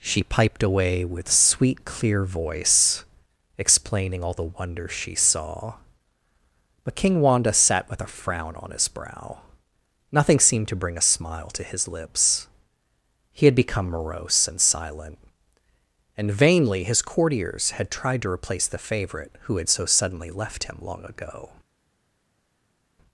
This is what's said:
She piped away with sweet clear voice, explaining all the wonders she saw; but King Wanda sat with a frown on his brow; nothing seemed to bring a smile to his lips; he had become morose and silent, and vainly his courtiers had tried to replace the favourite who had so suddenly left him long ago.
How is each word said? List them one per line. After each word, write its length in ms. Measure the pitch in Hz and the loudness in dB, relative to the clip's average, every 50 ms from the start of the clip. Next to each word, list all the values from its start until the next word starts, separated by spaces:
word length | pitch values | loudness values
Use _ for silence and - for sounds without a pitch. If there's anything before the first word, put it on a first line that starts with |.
| - | -4
She 200 | - - 101 95 | 0 0 0 0
piped 400 | _ - - 113 110 - - 113 | _ 4 4 4 4 4 2 2
away 420 | 98 95 95 92 90 90 90 90 | 2 4 4 2 2 2 0 -2
with 260 | 87 87 85 90 - | -4 -6 -8 -2 2
sweet 540 | - - - - - - 127 127 135 - - | 4 6 6 6 6 4 2 2 2 -2 -10
clear 400 | - - - - 110 104 101 98 | -14 -6 -2 0 2 2 2 0
voice, 800 | 92 92 82 82 78 80 78 87 - - - - - - - - _ _ _ _ _ _ _ _ _ _ - | -2 -4 -4 -4 -4 -6 -2 2 4 4 6 4 4 0 -2 -8 _ _ _ _ _ _ _ _ _ _ -4
explaining 640 | 104 - - - - - 113 101 95 92 92 90 87 | 2 4 4 2 2 -2 -2 -2 -2 -2 -4 -4 -4
all 100 | 87 87 | -4 -4
the 180 | - 85 82 | -4 -6 -6
wonders 400 | 87 - 92 90 85 85 85 78 | -6 -8 -8 -8 -6 -8 -8 -8
she 220 | - - - 87 85 | -8 -8 -8 -6 -2
saw; 640 | - - - - 82 78 80 78 - - 110 - - - _ _ _ _ _ _ _ _ _ _ _ _ _ _ _ _ _ _ _ _ | 2 2 2 2 2 -4 -8 -10 -10 -10 -12 -12 -14 -20 _ _ _ _ _ _ _ _ _ _ _ _ _ _ _ _ _ _ _ _
but 120 | 139 - | -10 -4
King 260 | - - 190 190 165 | 0 2 2 4 4
Wanda 320 | 143 135 127 123 117 113 101 | 6 6 4 4 2 2 4
sat 340 | - - - 104 92 - | 4 4 4 4 0 -2
with 140 | - 98 - | -4 -10 -10
a 60 | 92 | -10
frown 480 | - - - - - 90 85 80 82 85 | -12 -12 -10 -6 -6 -6 -6 -6 -10 -12
on 160 | - 90 95 | -12 -14 -12
his 160 | - - - | -4 -2 -2
brow; 560 | - - - - - - - - - - - - - - _ _ _ _ _ _ _ _ _ _ _ | -2 -2 -10 -12 -12 -14 -16 -14 -14 -16 -16 -18 -20 -20 _ _ _ _ _ _ _ _ _ _ _
nothing 280 | - 147 147 - 160 135 | 2 2 6 6 6 6
seemed 280 | - - - 110 107 - | 6 4 4 2 -2 -2
to 60 | 110 | -4
bring 220 | 90 87 87 85 | -4 -4 -6 -2
a 100 | 82 - | 0 2
smile 440 | - - - 87 80 80 82 80 82 | 2 2 0 -2 -10 -10 -10 -10 -10
to 100 | - - | -10 -10
his 260 | 87 - - 90 - | -10 -8 -6 -6 -6
lips; 600 | - 85 82 80 - _ - - - - - - _ _ _ _ _ _ _ _ _ _ _ _ _ _ _ _ _ | -6 -6 -10 -12 -6 _ 2 2 2 2 0 -4 _ _ _ _ _ _ _ _ _ _ _ _ _ _ _ _ _
he 140 | _ - 151 | _ 4 4
had 80 | 143 127 | 6 6
become 380 | 127 120 - - 110 95 90 | 6 2 2 0 -4 -2 -2
morose 560 | 82 82 80 78 80 82 82 87 - - - | -4 -4 -6 -6 -8 -8 -4 0 2 2 2
and 120 | - 80 82 | 0 0 0
silent, 600 | - - - 80 82 78 76 78 78 76 76 _ _ _ _ _ _ _ _ _ _ _ _ _ _ _ _ _ _ _ _ | 2 2 2 0 -6 -10 -10 -12 -14 -16 -18 _ _ _ _ _ _ _ _ _ _ _ _ _ _ _ _ _ _ _ _
and 160 | - 104 104 | -4 -4 -4
vainly 520 | 101 104 143 160 180 175 147 110 95 95 87 | 2 4 6 6 6 6 4 2 0 -2 -2
his 180 | 90 117 - | 0 0 -2
courtiers 680 | - - - - 165 165 143 110 87 - - - - - | -2 -2 0 0 0 2 0 -2 -4 -6 -6 -4 -4 -4
had 180 | - - 113 - | -2 -4 -6 -6
tried 320 | - - - 131 131 123 | -6 -4 -4 -2 -2 -2
to 80 | 110 98 | -2 -4
replace 380 | 90 87 - - 98 90 - - | -4 -6 -6 -8 -4 -4 -2 -4
the 100 | - - | -4 -8
favourite 540 | - - 113 107 95 87 - 76 73 - - - - - | -6 -4 -4 -4 -4 -4 -8 -12 -12 -14 -18 -14 -6 -4
who 80 | 110 | -4
had 120 | 90 82 - | -2 0 0
so 160 | - - 90 | -2 -2 0
suddenly 460 | - - - 104 92 92 82 85 85 | 2 2 2 2 0 -6 -8 -12 -10
left 320 | 87 95 110 - - - | -8 -8 -8 -8 -8 -10
him 160 | - - 85 82 | -10 -10 -10 -12
long 240 | 90 92 90 87 90 | -10 -10 -10 -10 -12
ago. 500 | - - - - - - - - - - - _ _ _ _ _ _ _ _ _ _ _ _ _ _ _ _ _ _ _ _ _ _ _ _ _ _ _ _ _ _ | -16 -14 -12 -12 -12 -12 -14 -16 -18 -20 -20 _ _ _ _ _ _ _ _ _ _ _ _ _ _ _ _ _ _ _ _ _ _ _ _ _ _ _ _ _ _